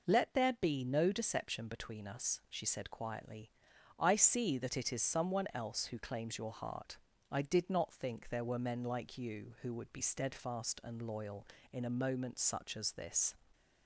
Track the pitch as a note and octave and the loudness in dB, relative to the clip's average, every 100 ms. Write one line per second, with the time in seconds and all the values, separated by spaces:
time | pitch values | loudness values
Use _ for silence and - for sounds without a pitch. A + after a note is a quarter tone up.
0 | - A3 - C4+ B3+ A#3+ E3+ C#3 B2+ C#3+ | 6 6 6 4 4 4 2 2 2 4
1 | F3 G#3 - C3 - - A2+ A#2 - G#2+ | 4 2 0 -2 -2 -6 -6 -6 -8 -8
2 | G2+ A2+ - - _ - A2 - - - | -8 -4 -4 -4 _ -6 -4 -4 -6 -6
3 | A2+ A2 - A2+ G#2+ _ _ - - - | -4 -6 -8 -12 -12 _ _ -20 -20 2
4 | E3 G#3 - A#3+ A3+ C3 B2 C3+ - A#2 | 4 8 6 6 2 2 0 -2 -2 -2
5 | - - F3+ F#3+ F#3+ A#2+ A2 G#2 - A#2 | 0 2 2 0 -2 -4 -4 -4 -4 -6
6 | - A#2 A2+ A2 A2 - A2+ - - - | -4 -4 -4 -4 -6 -6 -6 -6 -10 -16
7 | _ _ _ C#3 C#3+ F3+ F3 F#3 - - | _ _ _ -2 4 2 4 0 0 -2
8 | C3 A2 - A#2+ A#2 B2 B2 A#2+ A#2+ B2 | -6 -6 -4 -2 0 0 0 0 0 -2
9 | - - A#2+ G#2+ A2 A2+ B2 A#2 - B2+ | -4 -6 -6 -6 -8 -8 -6 -4 -6 -4
10 | - - C3+ - C3 A#2+ A2 - A#2+ A#2 | -2 0 -2 -2 -4 -4 -4 -6 -8 -6
11 | A2+ G#2+ G#2 G2+ - - - C3 A#2+ A#2+ | -4 -4 -4 -8 -12 -20 -8 -4 0 2
12 | C3 C3 B2+ - - - - A2+ G#2 - | 2 0 -2 0 0 0 -6 -4 -4 -4
13 | E2+ - - - _ _ _ _ | -2 0 0 -4 _ _ _ _